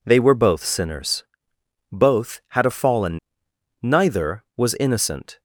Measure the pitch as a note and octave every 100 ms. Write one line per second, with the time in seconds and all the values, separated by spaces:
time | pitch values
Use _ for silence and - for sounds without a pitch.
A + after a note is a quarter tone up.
0 | - B2 B2 C3 A2 E2 - - E2+ D2+
1 | - - _ _ _ _ _ _ _ G2
2 | C3+ A#2+ A#2+ - _ A#2+ B2 - C3+ A#2
3 | F#2 E2 _ _ _ _ _ _ A#2 D#3
4 | F#3+ G2+ D#2 G2+ _ - A#2+ - C3+ A#2
5 | - C#2 - -